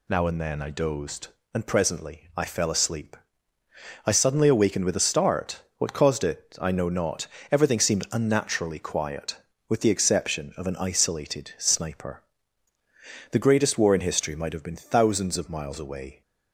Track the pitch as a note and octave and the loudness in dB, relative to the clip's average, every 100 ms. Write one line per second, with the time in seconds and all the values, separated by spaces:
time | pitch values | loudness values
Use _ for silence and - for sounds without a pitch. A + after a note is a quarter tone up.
0 | _ F#2+ E2+ E2 D#2+ D2 D2 D2 D#2+ D2 | _ 0 0 -2 -4 -6 -8 -4 -4 -4
1 | C#2+ - - _ _ A2+ - G#2 F#2 F2 | -8 -12 -16 _ _ -8 0 0 0 -2
2 | D#2 D2+ - - E2 - E2 E2 - D#2 | -10 -14 -12 -8 -6 -2 -2 0 -2 -4
3 | - - _ _ _ _ _ - - - | -10 -20 _ _ _ _ _ -20 -20 -6
4 | - G#2 C3 C#3+ D3 A#2+ G2+ G2 F2+ F2+ | 0 2 2 4 6 6 4 4 -2 0
5 | - D#3 F3+ E2 - - _ _ - - | 0 2 2 0 -6 -16 _ _ -6 4
6 | C#3+ B2 F2+ D2 _ - F#2 F#2 F2 F2+ | 4 4 -2 -2 _ -6 -2 0 0 -2
7 | E2 - - - - C#3+ D3+ A2 - G2+ | -4 -6 -12 -16 -2 2 4 2 2 0
8 | - A#2 A2+ A2 - - E2+ D#2 - E2 | 0 -2 0 0 0 -6 -6 -8 -6 -4
9 | D2 C#2+ - - _ _ _ A2 A#2 F#2+ | -4 -6 -10 -14 _ _ _ 2 2 4
10 | - G2+ - - C#2+ - F2+ F2+ F#2 F#2 | 2 2 0 -8 -8 -8 -6 -4 -2 0
11 | - D#2+ C#2+ D2+ C#2 - - - D#2+ D2+ | 0 -2 -8 -12 -12 -6 -2 -2 -4 -10
12 | - B1+ _ _ _ _ _ _ _ _ | -14 -14 _ _ _ _ _ _ _ _
13 | - - - A#2 C3+ C#3 C#3 - G#2+ F#2+ | -20 -20 -2 2 6 6 4 4 4 6
14 | F2+ - - D2+ E2 D#2+ E2 E2 - A#2 | 2 -2 -4 -6 -6 -6 -8 -12 0 4
15 | A2+ G2 F#2 F2 E2 D#2+ C#2+ D2 C#2 C#2 | 4 2 -4 -4 -6 -8 -8 -10 -10 -10
16 | C2+ - _ _ _ | -12 -18 _ _ _